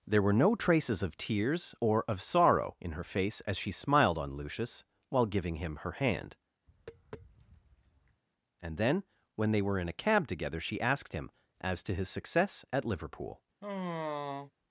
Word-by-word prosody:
There 105 +1 +5
were 100 +1 +3
no 185 - +6
traces 150 - +3
of 85 -5 -4
tears 120 - -1
or 110 -1 +3
of 110 -5 -3
sorrow 175 - +4
in 85 -3 -8
her 75 - -7
face 95 +3 -1
as - - -3
she - - -1
smiled 85 - +4
on 70 -3 -5
Lucius 75 +12 -6 0.2
while 125 -3 +4
giving 90 -6 -3
him 75 -2 -6
her - - -7
hand, - - -2 2.2
and 80 -1 -9
then 150 - +2 0.3
when 110 0 +1
they 105 -2 +3
were 100 0 0
in 85 -2 -3
a 85 - -7
cab 210 -5 +4
together 80 -7 -5
she 80 - -4
asked - - +1
him - - -7 0.3
as 90 -1 -2
to 105 - -3
his 95 0 -2
success 170 - +1
at - - -1
Liverpool. - - -7
100 Hz, 165 wpm, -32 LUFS, 85-120 Hz, 2.2 s, no